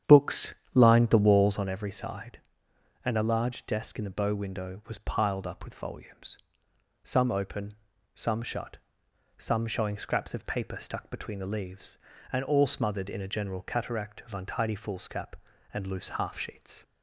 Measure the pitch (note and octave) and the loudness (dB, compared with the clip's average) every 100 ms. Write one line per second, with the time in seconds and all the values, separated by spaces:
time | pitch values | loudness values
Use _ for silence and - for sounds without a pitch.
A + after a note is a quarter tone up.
0 | - D3 C#3+ - - - _ C3 A#2 A#2 | 12 10 10 0 0 -2 _ 6 8 8
1 | A2+ A2 G#2 G2+ G2+ G2+ G2 F#2+ G#2 - | 6 6 8 6 6 2 -4 -4 -6 -6
2 | F#2+ F#2+ - - _ _ _ _ _ _ | -8 -10 -14 -18 _ _ _ _ _ _
3 | B2 A2 G#2+ A2+ A#2+ - - G#2+ - - | -2 0 2 0 0 -4 -4 -4 -2 -4
4 | G#2 F#2 G#2 G#2 G2 F#2 F#2 F#2+ - - | -6 -2 -2 -2 -4 -6 -8 -10 -12 -6
5 | - - G#2 G2 F2+ - - - - - | -4 0 0 0 -6 -8 -12 -8 -8 -10
6 | - - - - _ _ _ _ _ _ | -16 -12 -12 -12 _ _ _ _ _ _
7 | - C3 B2+ G2 G2 G#2 G2+ G#2 _ _ | -2 0 2 0 -2 -6 -10 -14 _ _
8 | _ - - A2 A#2 G2 - - _ _ | _ -6 -4 -2 -4 -8 -8 -16 _ _
9 | _ _ _ _ - A2+ A2+ - G#2+ G2+ | _ _ _ _ 0 0 0 0 -2 -2
10 | - G#2+ - A#2 - - A2 G#2 - - | -4 -4 -4 -10 -6 -6 -6 -8 -6 -8
11 | - - - G2+ F#2+ G#2+ F#2 F#2+ - - | -8 -10 -8 -6 -4 -4 -6 -10 -12 -12
12 | - - - C3 C3+ C#3+ C#3 - A2 G2+ | -20 -20 -6 -4 2 4 4 2 -2 -2
13 | F#2 G#2 G2 G#2+ G2+ F#2 - A#2+ - A2+ | -6 -6 -6 -4 -4 -6 -4 -4 -2 -6
14 | G#2 - - G2+ F#2+ - A2+ G#2 - F#2 | -6 -12 -10 -8 -6 -4 -2 -2 -6 -6
15 | - F#2+ F2 - - _ _ G#2 F#2+ F#2 | -6 -6 -8 -14 -18 _ _ -8 -6 -6
16 | - - F2+ - - - - - - _ | -6 -4 -6 -6 -12 -12 -14 -14 -18 _